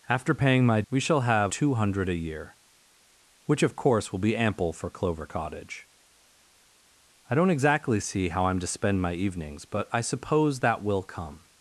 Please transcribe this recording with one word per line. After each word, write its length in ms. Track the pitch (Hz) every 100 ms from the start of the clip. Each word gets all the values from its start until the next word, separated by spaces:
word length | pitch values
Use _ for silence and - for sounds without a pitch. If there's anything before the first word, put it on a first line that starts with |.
| -
After 240 | 131 -
paying 320 | 143 139 131
my 160 | 123 110 101
we 100 | 131
shall 220 | - 156
have 320 | 123 110 101
two 260 | - 147
hundred 340 | 120 104 95 92
a 60 |
year, 420 | 87 82 78 80 - _ _ _ _ _ _ _ _
which 180 | - 147
of 120 | 151
course 360 | - 143 110 -
will 60 | 95
be 180 | 104 110
ample 340 | 113 95 87
for 180 | - 78
Clover 360 | - 95 80
Cottage. 640 | 80 85 80 - - - - _ _ _ _ _ _ _ _ _ _ _ _ _ _
I 40 |
don't 160 | 131 190
exactly 480 | 151 143 147 - 107
see 300 | - 101 90
how 180 | 92 92
I'm 120 | 92
to 80 | 87
spend 340 | - 104 98
my 120 | 87
evenings, 520 | 87 98 90 76 73
but 240 | - 104 -
I 100 | 117
suppose 580 | 117 127 - 156 151 131
that 240 | 123 113
will 200 | 104 98
come. 420 | - - 78 80 _ _